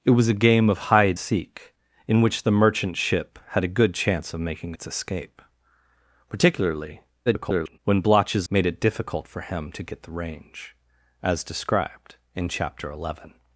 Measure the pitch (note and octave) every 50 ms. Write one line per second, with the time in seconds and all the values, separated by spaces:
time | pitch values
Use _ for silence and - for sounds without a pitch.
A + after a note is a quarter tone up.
0 | _ C3 B2 A#2+ A#2 A2+ G#2+ G2+ A2+ A#2 A2+ A2+ A2 G#2+ G2 - - - A2 G#2+
1 | G#2 G2 F2+ - - - A2+ F2+ E2 _ _ - - - _ _ _ _ _ _
2 | _ - A2 A2+ A2+ A2+ - - - A2+ G#2 G#2 G#2+ G#2+ - - - F#2+ E2 -
3 | - - - F2 D#2 _ _ - _ - - G2+ F2+ F2+ F#2+ A#2 A#2 G#2+ E2+ -
4 | - G#2+ F#2+ E2 - - - E2 E2 E2+ D#2 - - E2 D#2+ - - D#2+ - -
5 | - - F#2+ F2 C#2+ - _ - _ _ _ _ _ _ _ _ _ _ _ _
6 | _ _ _ _ _ _ - G2 - F3 E3+ - G2 F2 D#2+ D2+ D#2 D2+ E2 -
7 | _ _ _ _ _ B2 G#2+ - - - G#2 E2+ D#2+ - _ _ _ G#2 G2+ G2
8 | E2+ G#2+ G#2+ G#2 G2 - - G#2 F2+ - G2+ G2+ F2 F2+ E2 - - A2 - -
9 | F#2 - - D#2 - - - F2+ - - F#2 E2+ D2+ C#2 - - F#2 - E2 -
10 | - - E2 E2+ E2+ E2 D#2 D2 - _ - - - - _ _ _ _ _ _
11 | _ _ _ _ - F#2 F2+ - - - - - - - A2 G2 E2+ - - -
12 | _ - - _ _ _ _ F2+ F2 E2 - - - C#2+ - - - D2 D2 D2+
13 | E2 D#2+ D#2 - - D#2 - _ _ _ _